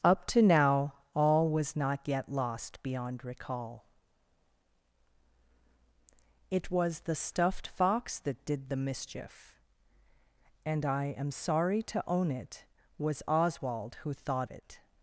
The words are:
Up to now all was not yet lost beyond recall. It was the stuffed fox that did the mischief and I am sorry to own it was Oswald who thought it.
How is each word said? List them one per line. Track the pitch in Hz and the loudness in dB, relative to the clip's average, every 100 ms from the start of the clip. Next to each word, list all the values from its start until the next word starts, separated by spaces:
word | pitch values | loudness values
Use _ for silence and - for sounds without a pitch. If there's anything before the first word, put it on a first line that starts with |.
Up | 175 190 - | 4 4 4
to | 240 | 6
now | 214 160 143 139 143 - _ | 8 8 6 4 0 -6 _
all | 151 151 156 165 | 2 4 4 4
was | 156 147 | 0 -2
not | 151 139 139 - | -2 -2 -2 -2
yet | 135 - | -4 -2
lost | 139 123 113 - - | -2 -2 -4 -10 -10
beyond | 135 131 123 127 | -6 -4 -6 -8
recall. | 123 123 - 123 117 117 _ _ _ _ _ _ _ _ _ _ _ _ _ _ _ _ _ _ _ _ _ _ _ _ _ _ _ | -10 -10 -6 -6 -6 -12 _ _ _ _ _ _ _ _ _ _ _ _ _ _ _ _ _ _ _ _ _ _ _ _ _ _ _
It | 185 - | -4 0
was | 180 175 160 | 0 0 -2
the | - | -4
stuffed | 156 - - 175 - - | -4 -2 2 2 0 -8
fox | - 185 226 - - | 0 2 2 -4 -8
that | 147 127 | -6 -6
did | - 143 135 | -4 -4 -2
the | |
mischief | 135 135 131 - 127 - - - _ _ _ _ _ _ _ _ _ _ _ | -2 -2 -4 -10 -12 -14 -18 -20 _ _ _ _ _ _ _ _ _ _ _
and | 156 156 | -4 -2
I | 143 139 143 - | 0 0 -2 -4
am | 143 | -6
sorry | - - 160 180 208 | -4 -2 0 2 0
to | 220 214 - | -2 -4 0
own | 180 175 | 0 0
it | 127 87 - - _ _ - | -2 -8 -16 -20 _ _ -4
was | 151 151 - | -4 -2 0
Oswald | 156 170 - 131 117 117 - | 2 2 0 -6 -4 -8 -8
who | 151 | -8
thought | 139 - 131 123 | -6 -4 -2 -4
it. | - _ - _ _ | -10 _ -20 _ _